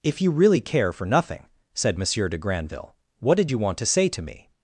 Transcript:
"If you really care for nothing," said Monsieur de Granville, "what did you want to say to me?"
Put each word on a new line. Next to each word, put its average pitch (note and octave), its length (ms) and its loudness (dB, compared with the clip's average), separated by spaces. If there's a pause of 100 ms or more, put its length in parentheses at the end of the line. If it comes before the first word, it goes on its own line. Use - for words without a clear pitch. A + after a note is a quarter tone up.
"If D3+ 160 -2
you F3+ 120 2
really E3+ 300 4
care G#2+ 300 0
for - 140 -8
nothing," F#2+ 400 0 (300)
said G#2 200 0
Monsieur F#2+ 320 -2
de E2+ 120 -4
Granville, E2 560 -6 (240)
"what C#3 160 2
did F#3 160 0
you B2+ 80 0
want G2 220 -2
to A2+ 60 -4
say F#3 220 2
to C3 140 -6
me?" - 280 -14 (140)